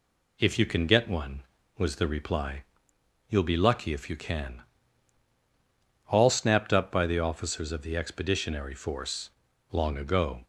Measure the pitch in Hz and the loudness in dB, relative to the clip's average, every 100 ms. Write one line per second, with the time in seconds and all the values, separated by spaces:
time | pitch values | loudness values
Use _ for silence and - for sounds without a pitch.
0 | _ _ _ _ 110 - 107 - 82 117 | _ _ _ _ 2 4 2 2 4 4
1 | - 85 69 67 - _ _ - 87 - | 4 -6 -4 -10 -14 _ _ -4 -4 0
2 | 82 76 - 85 69 69 - _ _ _ | -2 -2 -2 -4 -4 -10 -14 _ _ _
3 | _ _ _ 104 85 85 104 123 - 71 | _ _ _ 0 2 4 2 2 -4 -8
4 | - 80 - 80 69 62 - _ _ _ | -8 -10 -6 -6 -6 -12 -20 _ _ _
5 | _ _ _ _ _ _ _ _ _ _ | _ _ _ _ _ _ _ _ _ _
6 | - 107 123 - 113 107 - 95 92 95 | 0 4 6 4 4 2 4 0 2 0
7 | 85 85 82 82 85 - 78 80 80 82 | 0 0 -2 -4 -8 -6 -6 -8 -4 -6
8 | 82 - 85 98 - 76 67 67 - 67 | -6 -6 -2 -2 -2 -6 -8 -8 -8 -6
9 | - - - _ _ _ _ 87 78 69 | -8 -10 -12 _ _ _ _ -2 -2 -2
10 | 71 92 78 64 | 0 2 2 -2